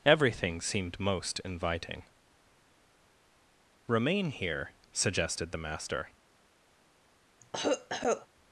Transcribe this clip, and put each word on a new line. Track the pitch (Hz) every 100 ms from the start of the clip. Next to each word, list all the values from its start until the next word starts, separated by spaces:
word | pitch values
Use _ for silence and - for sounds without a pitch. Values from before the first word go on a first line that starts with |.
Everything | 139 156 135 - 90 82
seemed | - 107 90 -
most | 98 92 - -
inviting. | 98 87 87 85 - - - _ _ _ _ _ _ _ _ _ _ _ _ _ _ _ _ _ -
"Remain | 113 127 202 175
here," | - 92 73 - - -
suggested | - - 90 76 - 85
the | 85
Master. | 78 78 - 69 - - _ _ _ _ _ _ _ _ _ _ _ _ - - 294 269 - - - 117 - _ _